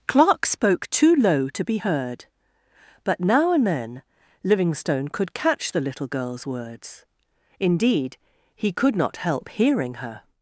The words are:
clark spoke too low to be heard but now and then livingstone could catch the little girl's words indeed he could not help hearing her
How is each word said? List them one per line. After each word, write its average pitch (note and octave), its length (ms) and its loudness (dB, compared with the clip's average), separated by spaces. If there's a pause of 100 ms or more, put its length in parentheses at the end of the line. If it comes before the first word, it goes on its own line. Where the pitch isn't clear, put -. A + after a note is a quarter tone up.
clark - 380 4
spoke - 440 0
too E4 260 4
low D#3+ 340 2
to - 140 -6
be A3 140 -2
heard C3+ 500 -4 (760)
but - 160 -2
now B3+ 320 2
and D4 160 2
then B2+ 360 -4 (400)
livingstone E3 680 0
could - 240 -6
catch - 400 -4
the D#3+ 100 -2
little C3+ 260 -6
girl's B2 380 -6
words A#2 600 -10 (540)
indeed F3+ 580 0 (380)
he G#3 160 -2
could B3 240 0
not D#3 220 -2
help D#3+ 320 -4
hearing G#3 460 0
her A2+ 280 -12 (180)